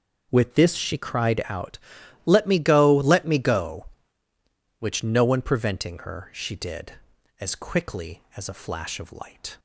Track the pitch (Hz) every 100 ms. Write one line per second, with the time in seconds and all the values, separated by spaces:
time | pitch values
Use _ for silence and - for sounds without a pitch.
0 | _ _ _ 123 120 - 170 - - 156
1 | - 123 113 110 - 95 - - - -
2 | - _ - 202 196 185 147 147 147 143
3 | 135 175 165 151 127 107 82 80 - _
4 | _ _ _ _ _ _ _ _ 107 -
5 | 113 113 120 131 - 127 113 92 - 87
6 | 92 87 90 - - 98 87 80 - -
7 | _ _ _ _ 95 - - 175 - 98
8 | 85 87 _ - 98 92 - 82 82 -
9 | 101 - - _ - -